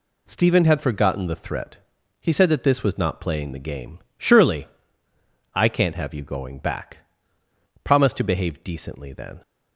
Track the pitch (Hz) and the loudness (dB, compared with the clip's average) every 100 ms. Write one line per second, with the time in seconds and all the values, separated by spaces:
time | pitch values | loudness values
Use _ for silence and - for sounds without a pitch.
0 | _ _ _ - 175 180 160 151 135 104 | _ _ _ 2 4 6 4 4 2 2
1 | 101 85 90 82 - 71 52 - _ _ | 2 2 -4 -4 -6 -8 -8 -16 _ _
2 | _ _ - 156 180 147 139 131 104 90 | _ _ -4 2 2 4 2 0 -2 -2
3 | 82 - 90 78 73 67 71 69 57 80 | -4 -2 -4 -4 -4 -8 -8 -8 -10 -18
4 | _ _ - 240 139 76 - _ _ _ | _ _ 4 6 6 0 -8 _ _ _
5 | _ _ _ _ _ 92 113 - 92 82 | _ _ _ _ _ 0 0 0 -2 -2
6 | 73 76 69 69 65 69 85 50 - - | -8 -8 -8 -10 -10 -8 -6 -6 -12 -20
7 | _ _ _ _ _ _ _ _ - 143 | _ _ _ _ _ _ _ _ 2 4
8 | 139 - 104 92 90 78 - 82 - - | 4 0 -2 0 -2 -4 -10 -10 -10 -12
9 | 71 - 50 90 _ _ _ | -14 -12 -14 -14 _ _ _